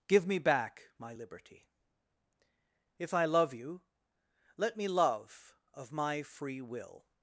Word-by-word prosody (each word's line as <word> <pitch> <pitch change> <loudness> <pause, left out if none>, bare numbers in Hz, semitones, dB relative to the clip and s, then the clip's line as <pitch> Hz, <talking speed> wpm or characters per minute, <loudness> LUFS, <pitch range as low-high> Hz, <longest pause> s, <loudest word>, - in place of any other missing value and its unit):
Give 200 -1 +7
me 195 -1 0
back - - +1
my 115 0 -13
liberty. 115 0 -17 1.3
If 170 +1 -8
I 170 -2 +4
love 165 -3 +4
you, 150 +10 -11 0.7
let 220 +1 -1
me 205 -1 -2
love 175 - 0 0.2
of - - -15
my 150 -1 -2
free 135 -1 -9
will. 125 -1 -12
155 Hz, 135 wpm, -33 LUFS, 130-180 Hz, 1.3 s, Give